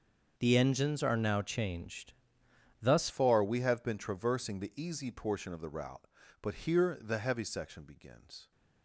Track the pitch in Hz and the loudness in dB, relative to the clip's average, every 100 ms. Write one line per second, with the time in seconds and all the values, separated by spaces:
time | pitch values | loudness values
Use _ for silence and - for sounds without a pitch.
0 | _ _ _ _ 120 120 131 127 143 147 | _ _ _ _ 4 6 6 4 0 0
1 | 135 117 110 101 101 - 104 87 95 - | 0 2 2 0 -2 -2 -2 -4 -8 -14
2 | - _ _ _ _ _ _ _ 110 165 | -18 _ _ _ _ _ _ _ 2 2
3 | - - 127 113 101 120 127 120 123 104 | 2 2 6 6 4 0 2 0 -2 -4
4 | - 92 117 127 - 98 101 - 170 156 | -6 -2 0 0 -4 -6 -6 -6 -8 -6
5 | 131 - 110 98 98 85 80 76 67 64 | -8 -6 -2 -2 -4 -8 -6 -6 -8 -12
6 | _ _ - _ 107 - - 175 180 151 | _ _ -20 _ -8 -6 0 2 2 -2
7 | 110 110 120 120 104 - 82 - 71 71 | -4 -2 -2 -2 -4 -6 -8 -12 -18 -18
8 | 73 58 - - - _ _ _ | -20 -20 -20 -20 -20 _ _ _